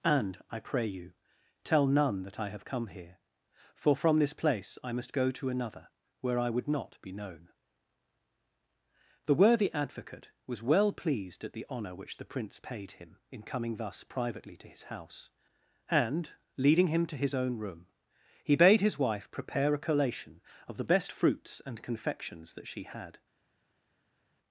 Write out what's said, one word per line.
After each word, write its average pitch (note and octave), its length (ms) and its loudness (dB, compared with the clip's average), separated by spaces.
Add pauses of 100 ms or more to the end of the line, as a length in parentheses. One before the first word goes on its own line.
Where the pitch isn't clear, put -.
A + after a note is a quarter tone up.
And, B2 360 2 (120)
I A2+ 80 -6
pray A#2 280 0
you, F2+ 240 -8 (520)
tell D3 220 6
none C3+ 380 4
that F#2+ 160 -10
I G#2 100 -2
have G2+ 160 -10
come A#2+ 220 -4
here, F2 320 -14 (560)
for C#3+ 200 4
from D#3 220 4
this D3 160 4
place B2 500 0
I B2 100 -4
must A#2+ 200 -4
go C3 180 2
to C3 180 -4
another B2 380 -4 (340)
where B2 180 2
I A#2+ 100 2
would A#2+ 180 0
not C#3 340 -2
be F#2+ 100 -10
known." F#2 380 -10 (1800)
The D3 80 6
worthy G#3 380 6
advocate - 580 -6 (160)
was A2 160 -6
well F#3+ 280 4
pleased G#2 520 -4
at A2 100 -8
the A2+ 160 -6
honour A2 240 -6
which F2+ 240 -10
the G2+ 80 -10
Prince - 340 -6
paid G#2 340 -10
him F2 240 -18 (140)
in A2 120 -12
coming A#2 320 -4
thus G#2 280 -8
privately A2+ 540 -6
to - 100 -18
his - 160 -18
house, - 460 -12 (600)
and, D3 420 0 (240)
leading D3+ 320 4
him E3 180 2
to D3+ 100 -10
his C3 180 -2
own B2+ 240 -2
room, F#2 280 -8 (560)
he C#3+ 140 4
bade F#3+ 240 8
his G3+ 180 0
wife A2 320 -2
prepare C#3+ 440 -2
a C#3+ 40 -2
collation C3+ 640 -2 (260)
of G#2 120 -8
the A#2 60 -4
best E3+ 280 2
fruits - 540 0
and A#2+ 160 -8
confections F#2 720 -6
that - 140 -12
she - 160 -10
had. F#2+ 360 -12 (1300)